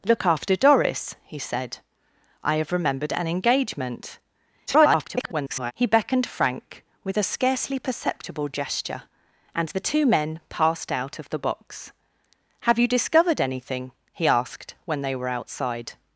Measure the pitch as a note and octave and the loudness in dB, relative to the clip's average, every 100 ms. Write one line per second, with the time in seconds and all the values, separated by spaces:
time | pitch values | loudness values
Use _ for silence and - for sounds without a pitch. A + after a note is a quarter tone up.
0 | F#3+ A#3 F#3 D#3+ - F#3 C#4 B3+ D3+ - | 2 2 4 2 2 4 6 6 4 -2
1 | - - _ D3 - B2 B2+ - _ _ | -10 -14 _ -12 -6 -4 -6 -10 _ _
2 | _ _ _ _ - D#3 D#3 F3+ E3 C3+ | _ _ _ _ -2 0 0 0 0 -2
3 | D3+ D#3+ E3 F3 A3+ C4+ A#3+ - B2+ A#2 | -2 -2 -2 0 2 2 0 -4 -6 -6
4 | - - _ _ _ _ - D4+ D4+ D#3+ | -12 -20 _ _ _ _ 2 6 6 4
5 | - - - D#3 C#3 - A#2+ - A#3+ A3+ | 0 -8 -4 -4 -4 -4 -6 -2 2 2
6 | - B3+ B3 - C3 B2+ _ - _ _ | 2 0 0 0 0 0 _ -20 _ _
7 | F#3+ G3+ G3 - B3+ C4 - C4+ - - | -4 -2 -2 0 0 0 -2 -4 -4 -4
8 | - - - D3+ D3 C#3+ C#3+ - - C3 | -4 -6 -10 -4 -4 -4 -4 -6 -6 -10
9 | - _ _ _ _ - E3 F#3+ - D4+ | -12 _ _ _ _ -4 -4 -4 -2 2
10 | C#4+ E3+ D3+ D#3+ _ - D#3+ E3 - C3+ | 4 2 0 -6 _ 0 2 2 -4 -4
11 | C3+ - - D3+ C3 - _ - - _ | -4 -10 -8 -4 -4 -4 _ -16 -16 _
12 | _ _ _ _ _ _ - A3+ A#3+ B3 | _ _ _ _ _ _ 0 2 4 2
13 | - D#4+ F4 D4+ C3 C3 - B2+ B2+ _ | 4 4 4 0 0 -2 -6 -6 -6 _
14 | _ - D#3+ B2 A#2+ - - - - D3 | _ 0 2 4 0 -10 -16 -14 -6 -4
15 | C3+ C3 B2+ B2 - - C3 A#2+ A#2 - | -2 -2 -4 -4 -6 -6 -4 -4 -10 -16
16 | _ | _